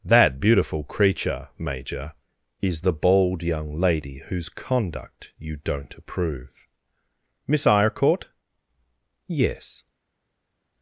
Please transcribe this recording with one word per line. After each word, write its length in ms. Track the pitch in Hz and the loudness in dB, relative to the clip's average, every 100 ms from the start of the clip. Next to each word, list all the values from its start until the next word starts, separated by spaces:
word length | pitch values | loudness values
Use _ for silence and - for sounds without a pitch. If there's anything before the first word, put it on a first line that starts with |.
"That 360 | 90 117 87 65 | 4 4 4 2
beautiful 440 | 104 110 80 80 | 2 2 2 -6
creature, 640 | - - 101 92 90 65 65 - | -6 0 0 2 -4 -6 -10 -8
Major, 560 | 80 65 65 69 73 - _ _ _ _ | -6 -6 -8 -8 -8 -12 _ _ _ _
is 200 | 95 80 | -4 0
the 140 | 92 | -2
bold 500 | 80 90 98 92 90 | 2 4 4 2 0
young 340 | 85 78 76 76 | -2 -2 -4 0
lady 440 | 90 80 69 69 - | 2 0 -2 -12 -6
whose 220 | 90 85 | -6 -6
conduct 840 | - - 127 95 73 - _ - _ | -12 -2 -2 -2 -6 -12 _ -20 _
you 200 | 78 73 | -8 -6
don't 360 | - 71 69 - | -4 -4 -6 -16
approve." 720 | - - 85 67 64 - _ _ _ _ _ _ _ _ - | -10 -4 -2 -4 -10 -20 _ _ _ _ _ _ _ _ -2
"Miss 200 | 147 127 | 2 4
Eyrecourt?" 640 | 104 107 - 139 180 - _ _ _ _ _ _ _ _ _ - | 6 4 2 2 2 -6 _ _ _ _ _ _ _ _ _ -6
"Yes." 560 | 151 95 - - - _ _ _ _ _ _ _ _ _ _ | 0 0 0 -10 -12 _ _ _ _ _ _ _ _ _ _